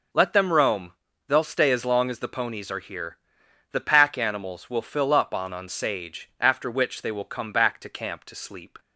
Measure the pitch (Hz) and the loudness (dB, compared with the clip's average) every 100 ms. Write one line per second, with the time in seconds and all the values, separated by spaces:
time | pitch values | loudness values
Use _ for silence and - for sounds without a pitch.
0 | _ 147 190 208 190 160 135 104 87 _ | _ 0 4 2 4 4 4 2 -6 _
1 | _ _ _ 147 160 - 147 123 123 123 | _ _ _ 2 2 2 2 2 2 2
2 | 127 120 123 - 120 110 98 95 - 90 | 2 -4 -6 -6 -6 -6 -8 -10 -8 -10
3 | 82 - _ _ _ _ _ 131 - 151 | -10 -12 _ _ _ _ _ -6 4 4
4 | 147 - 110 104 95 90 - 120 - 151 | 4 2 -2 -2 -8 -10 -4 -4 -2 -2
5 | 139 147 113 98 92 92 92 - 117 98 | 2 2 2 -4 -4 -8 -10 -6 -4 -6
6 | 85 - - _ 127 131 127 120 123 - | -10 -14 -18 _ 2 2 -4 -2 -2 -2
7 | 117 104 101 - 110 113 113 - 104 - | -6 -6 -6 -8 -4 2 2 0 -16 -8
8 | 107 85 - - - 98 85 - _ | -8 -8 -12 -16 -14 -14 -14 -20 _